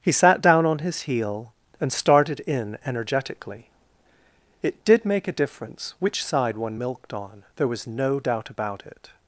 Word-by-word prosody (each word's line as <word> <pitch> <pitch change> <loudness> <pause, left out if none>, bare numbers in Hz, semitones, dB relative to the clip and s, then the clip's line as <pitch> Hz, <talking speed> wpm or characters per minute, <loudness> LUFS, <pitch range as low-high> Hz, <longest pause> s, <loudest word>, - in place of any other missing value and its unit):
He 175 - +2
sat 180 +3 +7
down 165 -2 +7
on 160 -1 +1
his 175 +1 -4
heel 115 -4 -4 0.3
and 145 -4 -1
started 145 +3 +4
in 115 -8 -4
energetically. 130 +2 -5 1.0
It 385 - -4
did 225 +1 +6
make 200 0 -1
a 185 - -3
difference 140 -6 -5
which 195 +3 -1
side 125 -7 -1
one 110 0 -6
milked 125 +1 -7
on 100 0 -11
there 140 - 0
was 120 -4 -6
no 135 +4 -2
doubt 120 -4 -3
about 105 -2 -7
it. - - -20
135 Hz, 170 wpm, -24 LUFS, 115-160 Hz, 1.0 s, sat